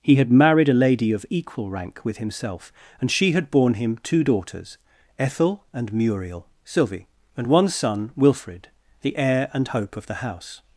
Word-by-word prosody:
He 145 Hz, -, +6 dB
had 135 Hz, -3 st, +2 dB
married 155 Hz, +3 st, +7 dB
a -, -, +5 dB
lady 125 Hz, -3 st, +3 dB
of 105 Hz, -2 st, -4 dB
equal 140 Hz, -, -6 dB
rank 95 Hz, -1 st, -10 dB
with 110 Hz, -3 st, -5 dB
himself, 105 Hz, -1 st, -9 dB, 0.3 s
and 130 Hz, -, -2 dB
she 190 Hz, -3 st, +3 dB
had 170 Hz, -5 st, -1 dB
borne 125 Hz, -4 st, +4 dB
him 115 Hz, +1 st, -4 dB
two 165 Hz, +4 st, +1 dB
daughters, 110 Hz, -, -3 dB, 0.4 s
Ethel 165 Hz, +9 st, -1 dB
and 120 Hz, -4 st, -7 dB
Muriel; 100 Hz, -6 st, -3 dB, 0.2 s
sylvie -, -, -2 dB, 0.3 s
and 120 Hz, -, -5 dB
one 170 Hz, +8 st, +5 dB
son, 110 Hz, -, -3 dB
Wilfrid, 130 Hz, -10 st, +1 dB, 0.3 s
the 140 Hz, -, -3 dB
heir 135 Hz, -2 st, +1 dB
and 135 Hz, -2 st, -2 dB
hope 110 Hz, -5 st, -5 dB
of -, -, -11 dB
the -, -, -8 dB
house. -, -, -10 dB
130 Hz, 180 wpm, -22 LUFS, 110-140 Hz, 0.4 s, married